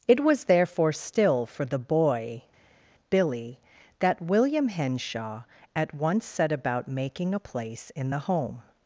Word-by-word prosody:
It 255 +4 +7
was 305 -4 +4
therefore 175 -3 +4
still 155 - +2
for 135 +5 -6
the 140 0 -2
"boy," 120 -4 0 0.7
Billy, 125 -10 0 0.4
that 185 0 +2
William 255 - +3
Henshaw 125 - -4 0.3
at 155 -1 -2
once 160 +10 0
set 160 -7 0
about 125 -4 -2
making 135 +8 -3
a 205 - -1
place 115 - -9
in 135 -4 -5
the 140 - -1
home. 150 - -3
155 Hz, 140 wpm, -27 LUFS, 125-185 Hz, 0.7 s, It